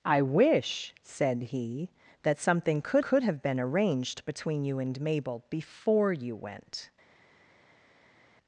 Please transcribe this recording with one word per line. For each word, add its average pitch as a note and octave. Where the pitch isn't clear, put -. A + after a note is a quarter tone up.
"I D3
wish," E3+
said B2
he, B2+
"that D3+
something E3
could C#4+
could C4+
have E3
been C3+
arranged C3
between D3+
you C3+
and C3
Mabel C#3
before G#3
you A#2+
went." -